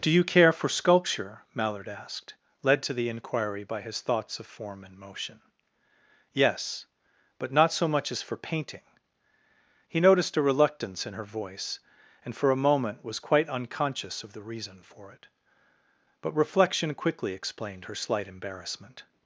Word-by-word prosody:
"Do - - +2
you 175 +3 +7
care 175 -2 +8
for 160 - -2
sculpture?" 175 - +2
Mallard 105 -3 -3
asked, - - -10 0.3
led 135 +1 +5
to 140 - -2
the 120 -2 -2
inquiry 110 -3 -4
by 105 +1 -6
his 110 0 -6
thoughts 115 -3 -2
of 115 - -14
form 100 -3 -12
and 95 0 -20
motion. 100 0 -9 0.9
"Yes; - - +1 0.5
but 130 - -6
not 155 +4 +6
so 165 +1 +1
much 150 -2 0
as - - -3
for - - -6
painting." 155 -4 -6 1.1
He 165 - -1
noticed 180 -1 +6
a - - +5
reluctance 140 -8 +2
in - - -9
her 110 - -7
voice, 100 -2 -7 0.5
and - - -8
for 140 - +2
a 135 +1 +2
moment 130 -7 +2
was 110 - -6
quite 150 0 +3
unconscious 130 +2 -4
of 110 -2 -17
the 105 - -13
reason 105 -4 -10
for 85 - -20
it. - - -24 0.9
But - - -4
reflection 165 0 +3
quickly 165 - -3
explained 95 0 -8
her - - -10
slight 100 -1 -2
embarrassment. 95 -1 -10
120 Hz, 160 wpm, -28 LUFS, 105-150 Hz, 1.1 s, care